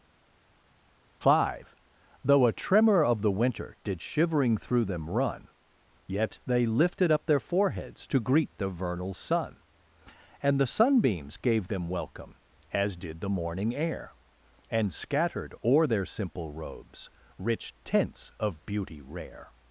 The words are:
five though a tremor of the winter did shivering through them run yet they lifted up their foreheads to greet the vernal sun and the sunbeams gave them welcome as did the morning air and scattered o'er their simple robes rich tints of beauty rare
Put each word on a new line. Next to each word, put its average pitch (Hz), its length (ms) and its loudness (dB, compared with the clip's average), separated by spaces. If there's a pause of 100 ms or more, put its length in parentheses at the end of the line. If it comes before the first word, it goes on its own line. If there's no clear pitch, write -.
(1200)
five 135 540 2 (480)
though 135 240 6
a 110 40 4
tremor 202 520 4
of 117 180 2
the 107 80 4
winter 98 540 -2
did 95 180 -4
shivering 143 560 2
through 120 280 0
them 85 220 -4
run 110 420 -4 (580)
yet 101 380 -2
they 123 200 2
lifted 156 460 2
up 151 140 0
their 147 120 2
foreheads 135 720 -4
to 139 100 0
greet 127 400 0
the 98 100 -2
vernal 90 460 -4
sun - 460 -4 (840)
and 143 180 2
the 135 60 4
sunbeams 135 680 2
gave 110 320 0
them 90 200 -4
welcome - 520 -6 (320)
as 101 240 -2
did 82 240 -10
the 98 100 -4
morning 92 420 -2
air 139 420 -6 (540)
and 110 240 0
scattered 139 640 -4 (100)
o'er 143 220 4
their 104 200 0
simple 87 440 -6
robes 71 580 -12 (300)
rich 107 460 -6
tints - 560 -2
of 98 260 -4
beauty 98 340 -4
rare 69 520 -12 (200)